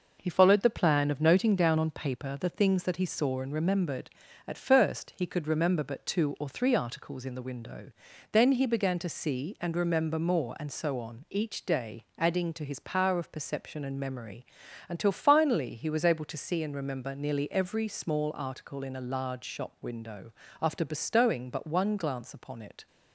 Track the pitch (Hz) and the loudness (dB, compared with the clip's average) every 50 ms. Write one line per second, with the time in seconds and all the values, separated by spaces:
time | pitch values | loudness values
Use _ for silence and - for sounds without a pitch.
0 | _ _ _ - _ 180 - - 185 185 202 202 - 233 - - - 160 147 147 | _ _ _ -6 _ -2 6 8 8 8 8 6 6 2 2 4 4 4 6 6
1 | 147 143 143 127 151 160 175 190 - 220 202 175 175 165 160 160 160 160 - - | 4 2 2 4 6 6 6 6 6 2 2 4 4 4 4 4 2 0 -2 -2
2 | - 147 127 _ - 135 139 139 - 175 - - 202 196 190 180 - - - - | -2 -2 -2 _ -4 -6 -4 -2 -4 -4 0 2 2 2 2 2 0 -2 -2 -2
3 | 185 175 - - 151 135 131 131 131 135 147 156 160 180 196 196 185 147 135 127 | -2 -4 -2 -2 0 0 0 -2 -4 -4 -2 0 0 2 2 2 0 -2 -4 -6
4 | - - _ - - - - - - - - - - - 262 262 196 143 - - | -8 -12 _ -20 -20 -20 -20 -16 -10 -10 -10 -10 4 6 6 6 6 4 0 -6
5 | - - - - 180 175 - 180 151 151 156 156 165 180 185 160 139 127 147 - | -10 -14 -4 -4 -4 -2 -2 -4 0 0 2 2 2 2 2 0 0 -4 -6 -6
6 | _ - - 180 156 143 143 - 151 139 - - 247 269 254 175 123 120 - - | _ -4 0 0 0 0 0 -4 -8 -8 -4 -2 0 2 2 2 0 -2 -8 -12
7 | - - 139 131 123 131 123 127 120 127 127 120 113 120 123 120 107 - _ _ | -12 -10 -10 -8 -8 -6 -8 -6 -8 -6 -8 -8 -10 -10 -12 -12 -14 -16 _ _
8 | - - - - - _ - 214 240 262 269 240 269 233 240 214 208 185 180 170 | -20 -20 -20 -20 -20 _ 4 4 6 6 4 2 2 2 2 0 2 0 0 -2
9 | - 170 - - - 156 131 127 135 180 - _ - 170 160 175 175 170 170 160 | -4 -6 -8 -4 -2 -2 -2 -2 -4 -6 -6 _ -4 -2 -2 0 0 2 2 0
10 | 160 156 156 160 165 170 180 170 131 113 - - 147 147 - - - 151 135 123 | 0 0 -2 0 0 2 2 0 0 -2 -6 -8 -8 -8 -8 -4 -4 -4 -2 -4
11 | 117 113 117 113 - _ - 202 226 220 - - _ - 165 135 117 110 - 120 | -6 -8 -10 -14 -14 _ -4 -4 -4 -4 -6 -10 _ 0 0 0 0 -4 -10 -12
12 | _ _ _ - 160 175 160 180 175 170 160 - 151 131 143 - _ - - 190 | _ _ _ 0 0 2 2 2 -2 -2 -4 -4 -6 -6 -6 -8 _ -4 -2 0
13 | 185 190 185 175 165 - - 151 - - 151 143 - - - 156 143 139 135 135 | 2 2 0 0 -4 -6 -10 -10 -6 -6 -6 -6 -6 -8 -8 -6 -6 -4 -4 -4
14 | 139 135 131 127 117 110 104 117 - _ - - - - - - - - 175 - | -4 -4 -4 -6 -8 -10 -12 -14 -16 _ -20 -20 -20 -20 -20 -20 -10 -8 -6 0
15 | - 202 185 - - 285 294 311 320 302 233 160 131 120 120 113 131 156 151 156 | 0 0 0 4 6 6 6 8 6 4 2 0 0 -2 -6 -4 -4 -2 0 4
16 | 156 170 165 156 156 - - 143 - - 180 165 156 147 139 139 135 139 135 135 | 4 4 4 2 -2 -8 -8 -10 -6 -4 -2 -2 -2 -4 -4 -4 -4 -4 -6 -4
17 | 123 139 135 139 143 147 147 143 143 - - 196 185 180 - 220 220 208 - - | -6 -6 -6 -4 -2 -2 0 0 -2 0 0 -2 -2 0 -2 -4 -4 -4 -6 -6
18 | - 175 151 151 151 151 - - 143 131 131 - - - 143 139 135 135 131 131 | -4 -2 0 0 0 -2 -4 -4 -6 -6 -8 -10 -12 -10 -8 -6 -6 -6 -6 -6
19 | 127 123 135 131 131 131 127 123 - - - - 131 - _ _ - 120 120 117 | -6 -4 -4 -4 -2 -4 -6 -6 -8 -12 -8 -6 -8 -8 _ _ -8 -8 -6 -6
20 | 113 113 107 98 - 113 _ - - - - - 160 160 - - 160 135 156 - | -8 -10 -10 -12 -12 -16 _ -20 -20 -20 -6 -2 -2 -2 0 -2 -4 -4 -4 -8
21 | - - - 226 247 233 156 120 123 127 117 131 - 156 151 180 196 214 214 196 | -8 0 2 2 4 4 0 -2 -4 -6 -8 -8 -6 -2 0 0 0 0 -2 -2
22 | - 151 131 123 117 - - 127 - - 127 117 110 101 - - - _ _ _ | -2 -4 -4 -4 -8 -12 -16 -16 -14 -12 -12 -12 -12 -14 -14 -18 -20 _ _ _
23 | _ _ | _ _